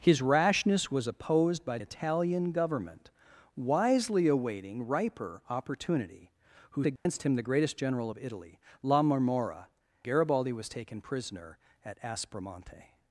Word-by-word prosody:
His 170 -4 +7
rashness 170 - +4
was 135 -3 -1
opposed 160 +7 +1
by 125 -7 -4
Italian 175 - -1
government, 150 - -3 0.5
wisely 195 - +3
awaiting 120 -4 -1
riper 225 - -3
opportunity, 125 - -4 0.4
who 140 - -2
against 155 +4 -2
him 140 -3 +3
the 120 - -1
greatest 135 +5 +1
general 130 -4 -2
of 110 - -7
Italy 95 -8 -12 0.2
(La 140 +2 +5
Marmora), 125 -5 +1 0.4
Garibaldi 135 -2 +2
was 110 -2 -8
taken 110 -3 -11
prisoner 95 - -8 0.3
at - - -13
Aspromonte. 90 -1 -10
135 Hz, 125 wpm, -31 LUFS, 115-165 Hz, 0.5 s, His